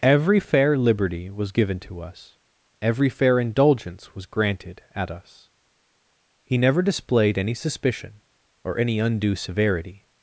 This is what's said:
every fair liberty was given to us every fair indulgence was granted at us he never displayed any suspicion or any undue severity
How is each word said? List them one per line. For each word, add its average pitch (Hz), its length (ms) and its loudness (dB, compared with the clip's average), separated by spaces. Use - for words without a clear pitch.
every 151 380 4
fair 143 380 2
liberty 101 520 0
was 101 220 -6
given 98 300 0
to 87 200 -14
us - 360 -18
every 117 260 0
fair 127 320 2
indulgence 120 760 0
was 95 100 -12
granted 101 560 -2
at 98 160 -6
us - 380 -18
he 127 120 -2
never 135 240 2
displayed 113 560 0
any 98 160 -2
suspicion - 680 -6
or 90 160 -4
any 117 220 0
undue 107 340 0
severity 92 680 -4